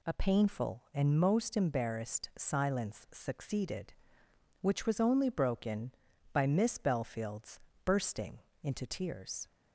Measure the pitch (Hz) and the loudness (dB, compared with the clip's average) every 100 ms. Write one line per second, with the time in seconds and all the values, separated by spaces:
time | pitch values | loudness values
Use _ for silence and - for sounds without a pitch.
0 | - - - 196 208 - 117 123 _ 143 | -6 2 4 6 4 2 -4 -4 _ 0
1 | 143 151 180 226 - 214 180 135 117 113 | 4 4 4 2 0 0 0 0 -2 -4
2 | 113 - - - - 143 143 127 107 - | -6 -8 -8 -4 0 2 0 0 -4 -8
3 | - - - - - 208 185 98 92 - | -16 -8 -6 -6 -4 -4 -2 -6 -10 -20
4 | _ - _ _ _ _ 185 196 - 220 | _ -20 _ _ _ _ -2 0 -2 2
5 | 226 269 269 196 127 117 113 107 123 _ | 2 4 2 2 0 0 -4 -4 -6 _
6 | _ _ - 147 135 156 233 - 147 120 | _ _ -4 0 4 4 2 2 0 0
7 | 113 - 110 104 - - - _ - 202 | -2 -6 -6 -8 -14 -18 -20 _ 0 2
8 | - - 101 113 _ _ 147 131 123 - | 0 -6 -8 -12 _ _ -6 -6 -6 -6
9 | 180 98 95 - - _ _ | -6 -6 -10 -10 -12 _ _